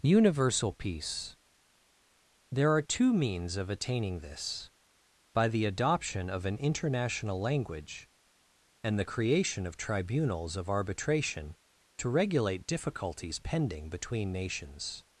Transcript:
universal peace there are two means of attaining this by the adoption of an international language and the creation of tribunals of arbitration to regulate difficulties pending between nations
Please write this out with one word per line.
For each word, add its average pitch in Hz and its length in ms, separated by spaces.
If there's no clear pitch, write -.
universal 143 680
peace - 640
there 143 220
are 156 80
two 247 320
means 92 420
of 95 140
attaining 101 520
this - 500
by 113 160
the 110 200
adoption 104 600
of 92 160
an 95 140
international 123 800
language 98 720
and 107 140
the 101 160
creation 117 540
of 85 100
tribunals 95 800
of 90 100
arbitration 98 880
to 123 120
regulate 123 560
difficulties 90 720
pending 82 540
between 104 400
nations 85 760